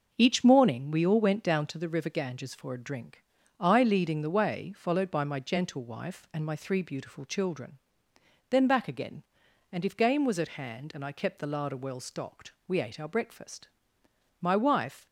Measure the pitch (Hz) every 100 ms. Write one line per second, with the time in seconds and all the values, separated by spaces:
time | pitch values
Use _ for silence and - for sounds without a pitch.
0 | _ - 240 - 240 269 240 120 143 160
1 | 170 220 208 208 185 156 147 160 170 160
2 | 156 165 131 123 131 - 143 123 120 135
3 | 87 - _ _ _ _ 180 226 247 196
4 | 165 156 151 196 190 101 165 202 - 175
5 | 190 151 143 143 131 180 180 139 117 113
6 | 156 - _ 160 156 151 - 190 170 135
7 | - - 135 - 190 139 120 139 _ _
8 | _ _ _ _ _ 262 262 269 - 139
9 | - - _ _ _ _ _ 180 190 -
10 | 226 294 269 170 156 - 127 113 151 139
11 | 139 - 190 - 147 147 143 135 135 127
12 | - - 127 _ - _ - 180 113 -
13 | 156 226 - - - - - _ _ _
14 | _ _ _ _ 175 196 269 240 127 -
15 | _